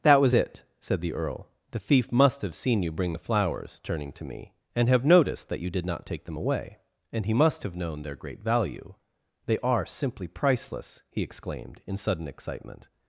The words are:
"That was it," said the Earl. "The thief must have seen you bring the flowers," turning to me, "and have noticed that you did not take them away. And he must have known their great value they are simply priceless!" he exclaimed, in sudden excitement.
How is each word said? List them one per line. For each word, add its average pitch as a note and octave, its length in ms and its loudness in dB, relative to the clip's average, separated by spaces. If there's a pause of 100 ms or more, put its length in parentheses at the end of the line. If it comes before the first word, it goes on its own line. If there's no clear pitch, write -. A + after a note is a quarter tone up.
"That C#3+ 180 8
was B2+ 140 4
it," - 300 0 (160)
said F#2 220 -2
the E2+ 100 -2
Earl. D2+ 380 -4 (220)
"The A2 80 -4
thief C3 300 4
must B2+ 320 4
have F2+ 140 -4
seen A#2 260 0
you E2+ 100 0
bring E2+ 240 -2
the D#2+ 120 -8
flowers," F2 540 -2
turning D2 340 -6
to - 120 -12
me, A1+ 280 -10 (220)
"and A#2+ 140 2
have B2 140 4
noticed C#3 460 4
that - 100 -2
you F2+ 120 -2
did F2 160 -2
not F2 180 -4
take D#2+ 200 -6
them D#2+ 120 -6
away. F2+ 440 -4 (340)
And A2 120 -2
he A2 80 0
must D3 300 2
have F2 140 -6
known D#2+ 260 -4
their C#2+ 140 -6
great C#2 260 -10
value G#2+ 520 -2 (520)
they A2+ 120 2
are A#2+ 280 0
simply A#2+ 400 -4
priceless!" - 840 -4
he G#2 140 -2
exclaimed, C2 640 -8
in G2 100 -4
sudden E2 300 -2
excitement. A1 600 -10 (200)